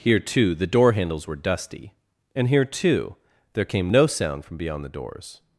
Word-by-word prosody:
Here, 115 -3 +4
too, 105 -9 +1
the 95 - -2
door 120 +6 +5
handles 85 -7 -4
were 80 - -7
dusty, 70 - -6 0.4
and 125 -2 0
here, 135 +1 +4
too, 135 +2 -1 0.4
there - - -1
came 95 0 -2
no 140 +5 +7
sound 75 - -4
from 85 - -15
beyond 75 -4 -7
the - - -9
doors. - - -13
95 Hz, 195 wpm, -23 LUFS, 80-125 Hz, 0.4 s, no